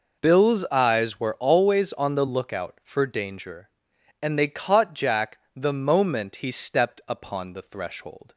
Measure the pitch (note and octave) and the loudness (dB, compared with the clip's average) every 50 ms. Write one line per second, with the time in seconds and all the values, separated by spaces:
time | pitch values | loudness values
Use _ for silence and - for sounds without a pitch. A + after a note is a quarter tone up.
0 | _ _ _ _ - D#3+ E3+ F#3 G#3 A3+ A#3+ G3+ F#3 - C#3+ C3 B2+ A#2+ A2+ A2+ | _ _ _ _ 4 6 6 6 6 4 2 0 -2 0 0 2 4 4 2 2
1 | A#2 A2+ G#2 _ A#2 A2 G#2+ _ B2 C3+ D#3+ F3+ F#3+ G3+ G3+ G3 G3 - - - | 0 -2 -4 _ -4 -4 -4 _ 2 4 4 4 4 4 2 0 0 -2 -4 -4
2 | C#3+ C#3+ C#3+ C#3 C#3 C3+ B2 B2+ B2 - G#2+ F#2+ F2+ - _ _ _ - - C#3 | -4 -2 0 0 -2 0 -2 -4 -4 -4 -6 -8 -8 -8 _ _ _ -6 -2 -2
3 | C#3 B2+ - A2+ G2+ G2 G2 F#2+ - F#2+ E2+ E2+ F#2+ _ _ _ _ _ _ _ | -2 -2 -2 -6 -6 -6 -10 -12 -14 -14 -16 -16 -20 _ _ _ _ _ _ _
4 | _ _ _ _ - D3+ D3+ D3 D3+ D3 _ - - - G3 A3 A3+ F#3+ D3+ - | _ _ _ _ -6 -2 0 0 0 -2 _ -12 0 2 4 4 4 2 -4 -4
5 | D3 C3 A2+ G#2+ A2 - - _ _ _ _ C3 C3 C#3+ C#3+ C#3 C3+ C#3+ D#3+ F#3+ | -2 0 0 0 -2 -4 -8 _ _ _ _ -4 -4 -4 -2 -2 0 2 2 4
6 | G3+ F#3 C#3+ A2+ G2+ G2 - - - - A#2+ - - - - C#3 B2 A#2+ _ - | 2 0 -2 -4 -6 -8 -10 -8 -8 -4 -2 -2 -2 0 2 0 0 0 _ -20
7 | _ - A#2+ _ - - G#2 F#2+ F#2 F#2 F2+ F#2+ F2+ _ - G2+ F2+ E2+ - - | _ -10 -10 _ -8 -10 -10 -10 -10 -10 -12 -14 -14 _ -10 -8 -8 -8 -8 -12
8 | - - - - - - _ | -14 -16 -18 -18 -20 -20 _